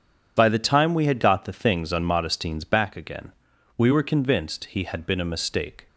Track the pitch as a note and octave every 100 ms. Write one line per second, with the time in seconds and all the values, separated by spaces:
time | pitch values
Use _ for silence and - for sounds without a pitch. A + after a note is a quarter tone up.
0 | _ _ _ - A2+ A2 - C#3+ D#3+ E3
1 | D3 B2+ G#2+ F#2+ - - A#2 E2+ E2 E2+
2 | E2+ E2+ D#2+ - E2 D#2 D#2 G#2+ G2+ F2
3 | D#2+ C#2 - _ _ _ _ - A#2+ D3
4 | C#3+ D3+ C3 A2+ D#2+ - - F#2+ F2+ F2
5 | D#2+ F2+ F2 E2 - F#2 D2+ - _